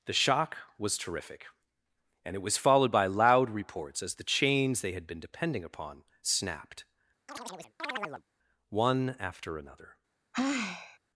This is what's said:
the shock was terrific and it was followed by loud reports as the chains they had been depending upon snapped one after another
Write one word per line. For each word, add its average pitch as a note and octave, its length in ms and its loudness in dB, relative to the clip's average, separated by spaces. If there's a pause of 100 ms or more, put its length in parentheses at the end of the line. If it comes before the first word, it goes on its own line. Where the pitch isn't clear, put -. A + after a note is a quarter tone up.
the G2 80 -6
shock D3 440 2 (220)
was G#2 180 0
terrific D2+ 480 -8 (800)
and F2 100 -6
it G2 60 -4
was G2+ 160 0
followed C3+ 340 8
by G2+ 140 6
loud A#2 460 6
reports F#2+ 500 -8
as F2+ 140 -8
the - 80 -16
chains C3+ 580 2
they F#2 120 -4
had F2 120 -8
been E2 140 -10
depending B2+ 440 -6
upon D2+ 400 -12 (200)
snapped - 640 -4 (1800)
one B2+ 500 2
after F2+ 380 -8
another C#2+ 400 -16 (1200)